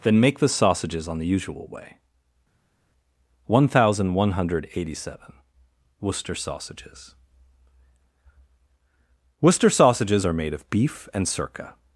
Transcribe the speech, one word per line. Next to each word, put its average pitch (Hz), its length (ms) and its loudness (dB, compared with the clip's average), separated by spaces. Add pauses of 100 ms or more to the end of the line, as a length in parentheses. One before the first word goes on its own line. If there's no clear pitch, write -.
Then 110 160 4
make 135 200 2
the 143 100 2
sausages 82 580 0
on 82 120 -8
the 80 80 -6
usual 90 420 -4
way. - 280 -18 (1500)
One 135 240 4
thousand 104 460 2
one 101 180 2
hundred 87 420 -4
eighty 80 300 -8
seven. - 300 -16 (680)
Worcester 95 340 -6
Sausages. - 800 -14 (2250)
Worcester 180 300 4
sausages 104 560 4
are 85 80 2
made 78 200 -4
of - 180 -12
beef, 113 420 -2
and 98 140 -2
circa. - 500 -10 (200)